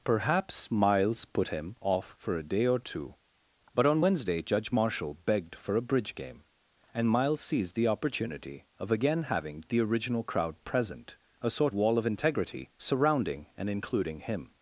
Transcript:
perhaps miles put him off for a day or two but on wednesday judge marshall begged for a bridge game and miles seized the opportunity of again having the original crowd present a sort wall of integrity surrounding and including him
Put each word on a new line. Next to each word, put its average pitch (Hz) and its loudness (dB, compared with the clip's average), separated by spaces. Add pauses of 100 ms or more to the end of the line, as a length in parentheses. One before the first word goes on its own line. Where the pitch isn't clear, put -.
perhaps 127 0
miles 101 4
put - 0
him 85 -6
off 92 -2
for 98 -4
a 78 -4
day 98 0
or 123 2
two 73 -8 (640)
but 123 6
on 151 4
wednesday 127 2
judge 107 0
marshall 110 0
begged 101 0
for - -4
a 117 4
bridge 123 0
game - -12 (500)
and 117 2
miles 135 2
seized 101 -2
the 117 2
opportunity 80 -4 (140)
of 101 -2
again 143 2
having 78 -4
the 117 2
original 117 0
crowd 82 -2
present 110 -4 (260)
a 117 0
sort 143 0
wall 107 4
of 113 0
integrity 127 -2
surrounding 127 0 (100)
and 101 -2
including 98 -2
him 92 -6 (100)